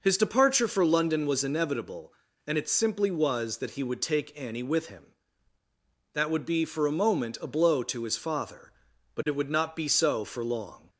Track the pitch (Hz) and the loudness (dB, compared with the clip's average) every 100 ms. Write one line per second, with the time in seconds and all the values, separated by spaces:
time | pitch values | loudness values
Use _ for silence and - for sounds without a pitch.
0 | 196 190 208 240 269 269 233 196 170 165 | 2 2 2 4 4 4 2 2 4 4
1 | 165 156 147 131 135 151 160 127 92 87 | 4 2 2 0 0 0 0 -2 -4 -10
2 | 80 _ _ _ - 156 151 - 220 202 | -12 _ _ _ -4 -4 0 0 0 0
3 | 202 170 147 120 113 107 123 135 127 123 | -2 2 2 2 -4 -4 -6 -4 -4 -4
4 | - 151 - 147 127 117 123 160 - 90 | 0 -2 -2 -10 -8 -6 0 -2 -2 -16
5 | - _ _ _ _ _ _ _ _ _ | -18 _ _ _ _ _ _ _ _ _
6 | _ 151 156 160 131 165 160 156 147 151 | _ -2 0 0 0 0 0 0 0 2
7 | 214 175 117 113 143 117 170 143 117 123 | 2 2 -2 -4 -4 2 4 4 -2 -4
8 | 113 - 160 151 107 95 - _ _ _ | -4 -4 -2 -4 -4 -10 -20 _ _ _
9 | _ - 151 139 139 156 160 160 151 - | _ -4 -2 -2 0 0 0 -4 -2 2
10 | 160 120 104 123 117 117 95 - - | 2 2 -4 -6 -2 -4 -4 -14 -20